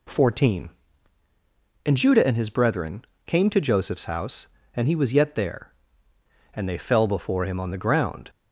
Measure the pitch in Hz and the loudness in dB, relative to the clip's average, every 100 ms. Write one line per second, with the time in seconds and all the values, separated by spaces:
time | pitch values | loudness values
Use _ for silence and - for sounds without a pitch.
0 | - - 127 - 131 92 - _ _ _ | -6 2 2 4 0 0 -8 _ _ _
1 | _ _ _ _ _ _ _ _ - 131 | _ _ _ _ _ _ _ _ 0 2
2 | 262 247 - 117 107 - 120 104 80 98 | 4 4 4 0 -2 2 2 0 -6 -10
3 | _ _ - 170 202 202 135 101 - 95 | _ _ -2 0 2 2 2 0 0 -8
4 | - 85 101 - - _ _ - 123 165 | -6 -6 -6 -10 -16 _ _ -4 -2 0
5 | 131 135 151 - 95 - - _ _ _ | 2 2 2 -2 -4 -6 -18 _ _ _
6 | _ _ _ _ _ - 95 87 - 117 | _ _ _ _ _ -6 -4 -6 0 2
7 | 110 98 - 92 92 92 90 90 110 151 | 2 -2 -2 -4 -2 -4 -6 -4 0 0
8 | 104 - - _ _ | -2 -6 -18 _ _